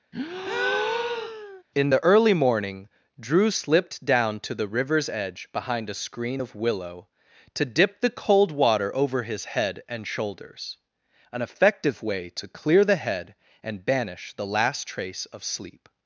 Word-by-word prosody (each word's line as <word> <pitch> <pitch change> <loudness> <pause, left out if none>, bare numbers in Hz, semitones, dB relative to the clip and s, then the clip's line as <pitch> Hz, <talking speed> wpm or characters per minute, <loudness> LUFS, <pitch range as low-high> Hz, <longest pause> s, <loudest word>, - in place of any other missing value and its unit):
In 140 0 +3
the 135 +3 +4
early 210 +4 +7
morning 105 - 0 0.3
Drew 165 - +3
slipped 170 -2 +1
down 110 -3 +2
to - - -5
the 105 - -3
river's 135 +7 0
edge 95 -1 -6
behind 120 -4 -3
a 105 - -6
screen 120 +5 -5
of 125 -4 -7
willow 90 -6 -4 0.4
to 150 - 0
dip 190 - +3
the 245 - +3
cold 200 -5 +4
water 110 -9 +2
over 130 -2 0
his 110 -3 -6
head - - -2
and 115 -4 -8
shoulders 100 -4 -7 0.5
an - - -5
effective - - +2
way 90 -3 -4
to - - -8
clear 180 +7 +4
the 205 -1 +5
head 165 - -5 0.3
and 105 -4 -8
banish 120 -9 -2
the 105 - -7
last 105 +2 0
trace 95 - -7
of - - -14
sleep. - - -7
120 Hz, 150 wpm, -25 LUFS, 105-155 Hz, 0.5 s, early